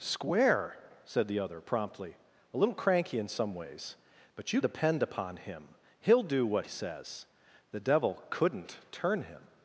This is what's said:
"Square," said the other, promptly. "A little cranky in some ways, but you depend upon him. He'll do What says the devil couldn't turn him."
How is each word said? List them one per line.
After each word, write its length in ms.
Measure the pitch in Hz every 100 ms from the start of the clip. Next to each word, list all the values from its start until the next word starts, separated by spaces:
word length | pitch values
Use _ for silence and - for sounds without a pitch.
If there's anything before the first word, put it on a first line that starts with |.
"Square," 760 | - - 139 180 262 117 82 - - -
said 220 | - 127 104
the 100 | 101
other, 240 | 92 82
promptly. 560 | - 117 104 - 90 - _ _ _
"A 20 | 123
little 160 | 214
cranky 460 | 202 - 180 170 120
in 80 | 104
some 260 | - 104
ways, 440 | 90 80 76 - - _ - -
but 160 | - -
you 80 | 240
depend 440 | 131 - 160 160
upon 340 | 117 - 92 90
him. 380 | - 82 73 - _ _
He'll 220 | - 247
do 240 | 190 135 117
What 220 | 101 -
says 600 | - 95 76 - - - _ _ - _
the 80 | 107
devil 460 | 113 151 120 90 -
couldn't 480 | - 175 208 85 - -
turn 320 | - 175 202
him." 240 | 87 78 - _